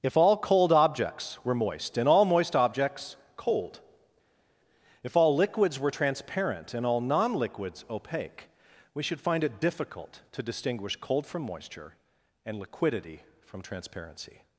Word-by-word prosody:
If 130 +3 -1
all 185 +6 +8
cold 190 -4 +4
objects 155 -1 +2
were 125 - +1
moist, 120 -2 -3
and 120 -1 +2
all 205 - +8
moist 175 -2 +2
objects 130 +4 0 0.2
cold; - - -3 1.2
if 125 +6 -11
all 160 -4 +6
liquids 195 -5 +2
were 145 0 0
transparent 145 +6 -3
and 120 0 -4
all 120 0 +2
non 155 - +1
liquids 100 -7 -5
opaque, - - -8 0.4
we 150 +1 -5
should 155 +1 -3
find 165 0 0
it 150 - -4
difficult 165 -4 -5
to - - -7
distinguish 100 -5 -5
cold 140 +2 -3
from 175 - -7
moisture 125 - -11 0.5
and 110 -1 -8
liquidity 80 -4 -4 0.2
from - - -15
transparency. - - -13
145 Hz, 145 wpm, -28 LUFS, 125-170 Hz, 1.2 s, all